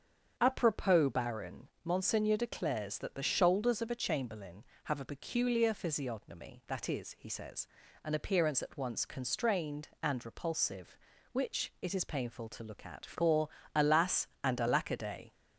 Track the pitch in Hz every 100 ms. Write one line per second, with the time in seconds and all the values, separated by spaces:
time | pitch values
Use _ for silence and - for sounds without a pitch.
0 | _ _ _ _ 254 262 233 - - 180
1 | 139 123 120 110 90 - - _ 165 185
2 | 185 220 214 214 240 - 165 117 101 -
3 | - - 135 - 180 190 233 233 226 240
4 | - 147 123 110 95 90 - - - 147
5 | 135 143 - 240 247 240 226 214 170 151
6 | 131 110 - 85 - 123 - 131 - 127
7 | 98 - - - 76 50 - - - -
8 | 151 151 - 185 160 135 - - 127 113
9 | - - 127 - 233 190 151 147 151 _
10 | 156 131 117 - 170 160 - 98 90 -
11 | - _ _ 254 277 - - _ 175 190
12 | - 147 120 - 113 - 113 104 92 78
13 | - - 170 156 156 - - 156 147 156
14 | 185 - - _ 139 123 120 143 - 143
15 | 107 101 101 _ _